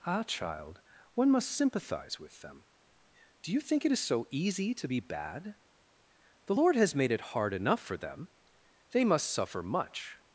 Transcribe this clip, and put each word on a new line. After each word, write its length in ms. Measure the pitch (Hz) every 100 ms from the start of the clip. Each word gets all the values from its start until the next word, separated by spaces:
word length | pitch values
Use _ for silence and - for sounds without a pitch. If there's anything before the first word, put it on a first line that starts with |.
"Ah, 200 | - 196
child, 580 | 226 - 87 78 76 98 _ - -
one 160 | - 269
must 220 | 262 -
sympathize 680 | - 285 202 - 76 - -
with 220 | 76 -
them. 240 | 76 69 - _ _ _ _ _ - _
Do 80 | -
you 100 | 240
think 240 | - 302
it 60 | 311
is 80 | 269
so 280 | - 120 120
easy 420 | 135 190 190 196
to 140 | 247
be 140 | 127 127
bad? 560 | - 76 76 120 202 208 _ _ _ _ _ _ _ _
The 100 | -
Lord 240 | 208 349 277
has 180 | 196
made 180 | 139 131
it 200 | 110 -
hard 220 | 120 104
enough 260 | 95 107 226
for 160 | - 85
them; 320 | 76 69 180 _ _ _ _ _ _
they 140 | 247 233
must 240 | 156 -
suffer 320 | - 98 95
much. 560 | 87 165 - - - - _